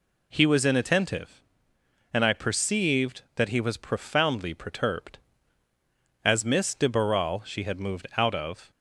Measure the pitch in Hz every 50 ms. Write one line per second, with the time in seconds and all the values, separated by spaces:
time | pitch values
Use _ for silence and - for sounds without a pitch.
0 | _ _ _ _ _ _ - - 151 151 147 139 127 139 131 127 120 - 165 190
1 | 196 - - 87 87 - - _ _ _ _ _ _ _ _ _ _ _ _ _
2 | _ _ - 117 113 110 107 - - 117 107 - - - 208 214 196 160 139 131
3 | 131 127 - - _ _ _ - 117 101 113 123 110 117 107 - - - 117 -
4 | - - - 151 160 156 131 104 90 85 80 - - 87 - - - 113 87 -
5 | _ - - - _ _ _ _ _ _ _ _ _ _ _ _ _ _ _ _
6 | _ _ _ _ _ 107 110 107 101 117 131 180 196 - - _ 147 131 117 117
7 | 107 104 107 98 87 80 87 104 107 - - 107 98 104 95 92 98 98 95 87
8 | - - - - 117 117 101 85 76 80 90 - - - _ _